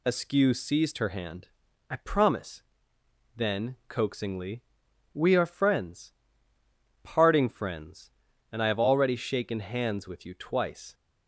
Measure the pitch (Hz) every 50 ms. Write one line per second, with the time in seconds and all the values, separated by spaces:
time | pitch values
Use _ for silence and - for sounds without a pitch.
0 | _ 127 120 - - _ 139 139 135 131 123 - - - 147 151 160 151 - -
1 | 113 98 85 98 87 85 85 90 - _ _ _ _ _ _ _ _ _ 139 -
2 | _ - - 196 214 196 127 82 - - - - _ _ _ _ _ _ _ _
3 | _ _ _ _ _ _ _ 113 117 104 98 98 110 123 127 _ _ _ - 123
4 | 110 104 - - 107 98 95 92 90 92 107 120 _ _ _ _ _ _ _ _
5 | _ _ _ 147 156 180 185 180 170 165 - - 196 202 196 131 95 85 87 -
6 | - - _ _ _ _ _ _ _ _ _ _ _ _ _ _ _ _ _ _
7 | _ - - 160 165 165 156 151 131 117 - - 107 95 87 78 78 78 - -
8 | - _ _ _ _ _ _ _ _ _ - 113 113 110 107 107 117 120 135 139
9 | 139 131 127 117 - - 135 127 117 - 113 110 98 90 - 120 123 113 104 101
10 | - 92 87 - - 87 90 _ - - - 127 107 80 80 - - - _ _
11 | _ _ _ _ _